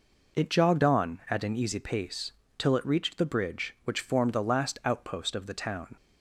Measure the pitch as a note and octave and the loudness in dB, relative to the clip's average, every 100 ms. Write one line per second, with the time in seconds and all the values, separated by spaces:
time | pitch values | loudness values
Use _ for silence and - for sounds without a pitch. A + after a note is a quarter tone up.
0 | _ _ _ - D#3 - E3+ E3 C#3+ B2+ | _ _ _ -4 0 4 4 6 4 4
1 | E2+ E2+ - G#2+ G#2+ A2 A#2 G2+ - A#2 | 2 -6 -4 -2 0 -2 -2 -4 -4 -4
2 | F2+ - - _ _ - C#3+ C3 C#3 D#3 | -4 -8 -10 _ _ -2 2 2 2 0
3 | - - E3 A#2 F2+ - - - - A2+ | 0 -2 0 0 -2 -4 -10 -8 -6 -6
4 | - C3 A#2+ A2+ G#2+ B2+ C3+ - B2+ A#2+ | 0 2 2 0 0 0 0 -2 -2 -2
5 | - F2+ - G#2 G2 F#2+ - F#2+ - - | -4 -6 -6 -6 -8 -8 -6 -6 -10 -18
6 | _ _ | _ _